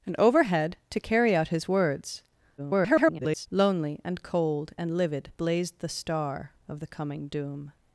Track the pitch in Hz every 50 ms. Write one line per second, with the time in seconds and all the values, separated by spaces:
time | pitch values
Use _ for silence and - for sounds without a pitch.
0 | _ 196 175 - 196 233 247 330 311 196 180 160 156 165 180 _ _ _ - 214
1 | - - 220 226 240 233 190 160 160 - 170 160 - - 185 196 185 151 139 -
2 | - - - - _ _ _ _ _ _ _ - 139 143 196 196 175 220 311 311
3 | 277 320 - 156 131 156 156 - - _ - 190 196 202 190 170 151 147 147 -
4 | _ 175 180 175 - - - 175 165 156 151 147 151 151 - - 175 165 165 175
5 | 180 160 147 135 139 - - - 165 165 170 175 180 170 _ _ - 165 - -
6 | - - 160 156 151 143 135 160 - 139 _ _ _ - 151 147 156 - - -
7 | 151 143 143 151 147 143 - 151 143 143 143 143 143 143 _ _ _ _